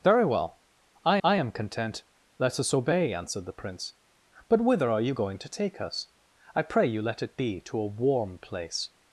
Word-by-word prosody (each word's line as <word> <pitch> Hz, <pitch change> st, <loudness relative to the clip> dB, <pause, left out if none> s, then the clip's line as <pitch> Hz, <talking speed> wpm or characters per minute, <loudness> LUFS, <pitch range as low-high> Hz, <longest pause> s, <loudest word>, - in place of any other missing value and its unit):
"Very 215 Hz, +6 st, +8 dB
well; -, -, 0 dB, 0.4 s
I -, -, +7 dB
I 205 Hz, -, +7 dB
am 120 Hz, -, 0 dB
content; 110 Hz, 0 st, -5 dB, 0.4 s
let 130 Hz, +1 st, +1 dB
us 140 Hz, -, +1 dB
obey," 155 Hz, +5 st, +3 dB
answered 85 Hz, +2 st, -5 dB
the 95 Hz, -, -9 dB
prince: 95 Hz, -3 st, -8 dB, 0.6 s
"but 230 Hz, 0 st, +6 dB
whither 240 Hz, -, +4 dB
are 110 Hz, -1 st, +3 dB
you 130 Hz, +4 st, +1 dB
going 95 Hz, -5 st, -2 dB
to -, -, -11 dB
take 205 Hz, -3 st, -4 dB
us? -, -, -4 dB, 0.5 s
I -, -, +4 dB
pray -, -, +3 dB
you 110 Hz, -1 st, -2 dB
let 115 Hz, +1 st, -3 dB
it -, -, -6 dB
be 110 Hz, -10 st, -2 dB
to 115 Hz, -, -5 dB
a 105 Hz, -, -1 dB
warm 110 Hz, -4 st, 0 dB
place." 85 Hz, -3 st, -5 dB
115 Hz, 195 wpm, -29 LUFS, 100-145 Hz, 0.6 s, Very